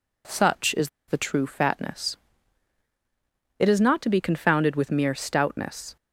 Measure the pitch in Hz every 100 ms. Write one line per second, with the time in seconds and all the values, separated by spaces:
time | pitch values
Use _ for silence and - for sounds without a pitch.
0 | _ _ - - 190 - - - 147 _
1 | _ 156 - 147 135 - 143 - - -
2 | - - _ _ _ _ _ _ _ _
3 | _ _ _ _ _ _ 190 202 226 320
4 | 233 196 - 165 - 156 151 143 139 147
5 | 139 135 - 151 143 - - - - -
6 | _